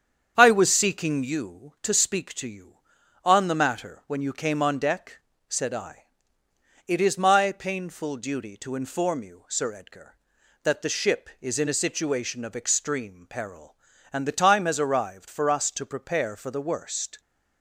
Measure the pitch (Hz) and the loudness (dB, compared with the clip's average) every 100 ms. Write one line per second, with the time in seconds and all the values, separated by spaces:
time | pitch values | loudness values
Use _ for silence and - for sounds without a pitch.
0 | _ _ _ - 240 202 175 - 202 - | _ _ _ 8 8 8 4 4 2 0
1 | 165 147 127 156 101 87 143 _ - 202 | -2 -2 -2 -4 -6 -12 -20 _ -2 0
2 | - 190 - - 123 101 90 _ _ _ | 2 -2 -6 -10 -10 -12 -20 _ _ _
3 | _ _ 180 196 185 160 143 113 104 - | _ _ 4 4 4 2 2 0 -10 -18
4 | _ 143 139 - 156 151 143 139 143 180 | _ -4 -4 -4 -2 0 0 2 0 -2
5 | - - _ _ _ - 127 117 90 - | -6 -20 _ _ _ -4 -4 -6 -10 -18
6 | _ _ _ _ _ _ _ _ - 170 | _ _ _ _ _ _ _ _ -4 0
7 | 196 180 190 196 196 190 190 190 180 - | 2 4 4 4 4 -4 -8 -6 -10 -8
8 | 156 135 127 139 110 101 135 131 131 - | -8 -6 -6 -6 -6 -14 -8 -6 -6 -2
9 | 175 151 98 87 _ - 127 104 92 92 | -2 -2 -8 -18 _ -4 -4 -6 -18 -20
10 | 76 _ _ _ _ _ 156 143 151 - | -20 _ _ _ _ _ -2 0 -2 0
11 | 208 156 - - 131 117 147 143 170 - | 0 0 -4 -12 -6 -2 0 0 -2 -2
12 | 151 131 117 123 113 120 - - - 143 | -2 -2 -2 -8 -10 -8 -2 -2 0 -4
13 | 107 90 87 127 104 82 73 _ _ _ | -6 -16 -14 -10 -10 -12 -20 _ _ _
14 | _ 139 139 - 185 208 170 147 143 135 | _ -4 -4 4 4 4 2 0 0 0
15 | 101 95 - - 147 143 - - 139 131 | -2 -12 -16 -2 0 0 -2 -6 -10 -10
16 | - 170 113 104 135 139 143 143 - - | -4 -4 -4 -6 -8 -6 -4 -6 -6 -10
17 | - - _ _ _ _ | -10 -14 _ _ _ _